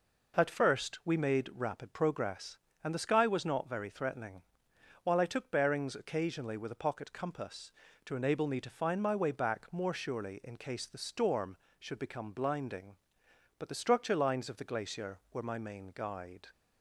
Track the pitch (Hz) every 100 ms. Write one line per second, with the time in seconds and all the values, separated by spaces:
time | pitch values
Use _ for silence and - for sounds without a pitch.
0 | _ _ _ - 165 - 202 135 - -
1 | 170 165 143 135 127 117 120 98 113 -
2 | 156 143 107 95 - - _ _ 156 165
3 | - 220 233 190 165 135 127 117 101 -
4 | 131 123 110 95 _ _ _ _ - -
5 | - 175 175 - - 147 143 147 139 -
6 | - 160 165 156 117 107 110 113 156 -
7 | 156 - 180 - 101 - - _ - _
8 | - 131 131 147 151 131 127 - 160 185
9 | 208 208 165 131 117 110 - 175 185 165
10 | - 120 98 98 - 117 - 120 - -
11 | - - 220 123 95 92 _ _ - 135
12 | 123 123 110 101 135 147 131 98 98 98
13 | _ _ _ _ _ _ 151 139 - 240
14 | - 185 135 131 123 117 - 117 101 -
15 | 101 95 _ 127 117 117 107 101 95 92
16 | 107 95 90 92 - _ _ _